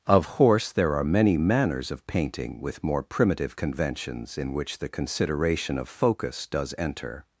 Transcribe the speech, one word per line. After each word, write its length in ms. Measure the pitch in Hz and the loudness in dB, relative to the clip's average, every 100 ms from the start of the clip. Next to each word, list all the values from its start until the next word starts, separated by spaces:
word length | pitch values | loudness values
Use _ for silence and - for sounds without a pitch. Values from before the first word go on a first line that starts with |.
| - | 6
Of 180 | 98 | 6
horse 460 | 85 - 131 107 - | 4 4 6 6 2
there 240 | - 82 | 0 0
are 80 | 73 | 2
many 340 | 71 98 107 80 | 2 4 4 4
manners 540 | 82 123 117 65 65 | 4 2 0 -2 -6
of 160 | 69 - | -10 -4
painting 520 | 92 69 - 60 58 | -2 -2 -4 -8 -6
with 240 | 69 - | -8 -4
more 200 | 78 71 | -2 -2
primitive 520 | - - 110 82 69 | -4 0 2 2 -4
conventions 800 | - 80 65 76 65 - 60 57 | -4 -4 -2 -4 -4 -8 -10 -8
in 160 | - 67 | -6 -4
which 280 | 69 71 - | -4 -6 -8
the 100 | 73 | -8
consideration 880 | - 71 - 80 73 82 82 - 67 | -6 -6 -2 -2 2 0 0 -2 -6
of 100 | 62 | -6
focus 600 | - 123 110 67 - - | 0 0 0 -6 -8 -6
does 260 | 73 69 | -4 -4
enter. 480 | - 80 64 58 62 _ _ | -4 -6 -4 -10 -12 _ _